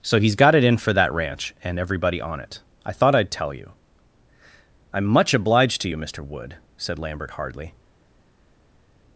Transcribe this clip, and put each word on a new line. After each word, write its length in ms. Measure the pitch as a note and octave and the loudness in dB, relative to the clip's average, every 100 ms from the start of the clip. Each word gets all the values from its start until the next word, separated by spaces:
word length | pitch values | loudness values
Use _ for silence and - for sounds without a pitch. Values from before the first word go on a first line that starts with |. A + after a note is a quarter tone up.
So 180 | - A2+ | 2 2
he's 160 | G#2+ | 4
got 200 | G2+ C#3+ | 6 6
it 80 | D#3+ | 6
in 140 | B2 A#2 | 4 2
for 160 | - | 2
that 200 | F#2+ E2 | 2 2
ranch, 400 | D#2+ D2+ C#2 - _ | 0 -4 -6 -12 _
and 160 | F2+ F2 | -8 -6
everybody 400 | F2+ F#2 F2+ F2 | -4 -2 -2 -2
on 200 | C2 D2+ | -8 -10
it. 220 | - - _ _ | -12 -20 _ _
I 60 | - | -12
thought 220 | - C3 | 2 4
I'd 160 | C#3 G2+ | 4 0
tell 240 | - D2+ | -4 -8
you." 200 | C2+ G1+ - _ _ _ _ _ _ - - _ _ _ | -8 -16 -20 _ _ _ _ _ _ -20 -20 _ _ _
"I'm 140 | F#2+ | -4
much 260 | G2+ B2 G3+ | 2 2 4
obliged 480 | B2+ G2+ A#2 C3 - | 0 2 4 2 0
to 80 | F#2 | -6
you, 100 | D#2 | -6
Mister 260 | D#2 - | -10 -12
Wood," 320 | C#2+ D2 B1 C#2+ _ _ | -12 -12 -12 -16 _ _
said 200 | - E2 | -8 -6
Lambert 340 | D#2+ D2+ C#2+ | -8 -10 -12
hardly. 420 | - C#2 A#1+ D#2+ _ _ _ _ _ _ _ _ _ _ _ _ _ _ | -10 -10 -10 -14 _ _ _ _ _ _ _ _ _ _ _ _ _ _